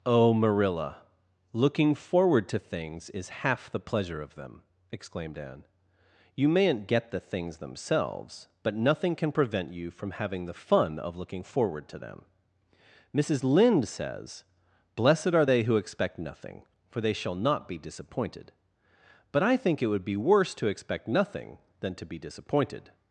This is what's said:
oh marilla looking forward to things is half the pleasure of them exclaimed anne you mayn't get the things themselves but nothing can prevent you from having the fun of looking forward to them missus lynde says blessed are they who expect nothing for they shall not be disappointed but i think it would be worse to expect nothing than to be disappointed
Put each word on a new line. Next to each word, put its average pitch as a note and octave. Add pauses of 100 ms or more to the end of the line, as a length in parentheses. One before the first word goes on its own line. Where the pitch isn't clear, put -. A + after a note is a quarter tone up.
oh A#2
marilla G2+ (500)
looking D3
forward E3+
to G2+
things D#2+
is -
half C3
the G#2+
pleasure F2
of D2
them C2 (280)
exclaimed D#2+
anne C#2+ (680)
you C#3
mayn't D#3+
get A#2
the F#2+
things E2+
themselves B1+ (160)
but A2
nothing D3+
can D#3
prevent G#2
you F2
from G2+
having F#2
the F2
fun G2+
of E2+
looking F2+
forward F2
to E2
them G1+ (880)
missus C#3+
lynde D#3+
says A#1 (500)
blessed D#3
are D#3+
they B2+
who A#2
expect -
nothing - (260)
for A#2+
they G#2+
shall G2
not B2
be E2+
disappointed D#2+ (800)
but F#3
i B3
think F3+
it B2
would G2+
be G2+
worse F3
to B2
expect -
nothing G#2+ (220)
than F#2+
to -
be E2
disappointed E2 (200)